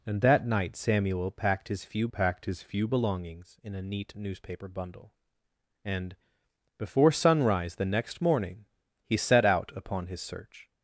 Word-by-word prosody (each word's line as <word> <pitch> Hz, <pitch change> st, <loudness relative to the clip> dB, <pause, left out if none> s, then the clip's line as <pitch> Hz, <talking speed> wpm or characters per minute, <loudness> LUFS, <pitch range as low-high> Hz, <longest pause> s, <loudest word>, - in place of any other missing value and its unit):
And 105 Hz, -3 st, -4 dB
that 130 Hz, 0 st, +6 dB
night 105 Hz, -7 st, -1 dB
Samuel 95 Hz, -4 st, 0 dB
packed 95 Hz, 0 st, -1 dB
his 100 Hz, -6 st, -6 dB
few 110 Hz, +2 st, -2 dB
packed 95 Hz, -6 st, -1 dB
his 95 Hz, -3 st, -6 dB
few 105 Hz, +2 st, -3 dB
belongings 90 Hz, -8 st, -3 dB
in 105 Hz, -3 st, -11 dB
a 95 Hz, -, -7 dB
neat 100 Hz, +2 st, -8 dB
newspaper 95 Hz, -2 st, -9 dB
bundle 90 Hz, -1 st, -11 dB, 0.7 s
and 95 Hz, -2 st, -5 dB, 0.6 s
before 150 Hz, +4 st, +5 dB
sunrise 115 Hz, -, +3 dB
the 95 Hz, -, -2 dB
next 105 Hz, +4 st, -3 dB
morning 110 Hz, -, 0 dB, 0.4 s
he -, -, -1 dB
set -, -, +5 dB
out -, -, +3 dB
upon 95 Hz, -2 st, -6 dB
his 90 Hz, -2 st, -9 dB
search. -, -, -12 dB
100 Hz, 155 wpm, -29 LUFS, 90-110 Hz, 0.7 s, that